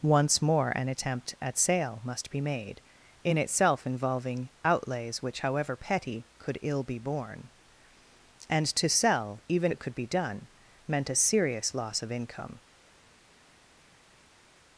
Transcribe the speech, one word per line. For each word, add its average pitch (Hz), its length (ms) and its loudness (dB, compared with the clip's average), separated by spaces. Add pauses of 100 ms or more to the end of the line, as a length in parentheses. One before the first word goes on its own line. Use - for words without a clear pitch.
Once 147 400 6
more 151 280 4
an 127 180 -2
attempt 131 540 -4
at 131 160 -4
sale 139 460 2
must 123 280 -6
be 139 100 -2
made, 127 400 -4 (420)
in 170 140 2
itself 156 480 4
involving 127 640 -2 (160)
outlays 123 560 0
which, 127 200 -4
however 139 340 0
petty, 123 500 -4 (140)
could 131 220 -6
ill 143 220 -2
be 123 140 -6
borne; 123 520 -6 (1000)
and 156 160 4
to - 240 2
sell, 117 580 2
even 175 240 2
it 131 100 -2
could 123 140 -6
be 120 140 -4
done, 139 400 -2 (400)
meant 143 220 0
a 131 60 -2
serious 139 580 2
loss 113 280 -4
of 113 100 -8
income. - 480 -8 (2250)